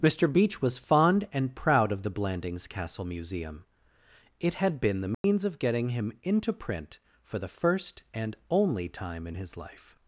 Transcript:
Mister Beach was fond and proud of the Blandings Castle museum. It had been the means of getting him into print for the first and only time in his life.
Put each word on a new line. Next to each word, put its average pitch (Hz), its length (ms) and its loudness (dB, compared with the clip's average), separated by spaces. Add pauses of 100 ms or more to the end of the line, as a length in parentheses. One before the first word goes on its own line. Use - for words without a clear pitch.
Mister 156 260 4
Beach 185 360 2
was 123 160 0
fond 175 520 4
and 131 220 -2
proud 123 380 4
of 98 100 -2
the 104 80 -2
Blandings 90 560 -4
Castle 90 400 -8
museum. 85 600 -6 (720)
It 170 160 -2
had 175 260 0
been 98 200 2
the 95 60 -2
means 196 380 0
of 180 140 -4
getting 120 300 0
him 120 220 -2 (120)
into 214 280 2
print 82 460 -8 (260)
for - 140 -8
the 95 100 -4
first - 540 -2 (120)
and 113 200 -4 (160)
only 156 380 2
time 85 380 -8
in 85 100 -8
his 90 220 -8
life. - 400 -16 (100)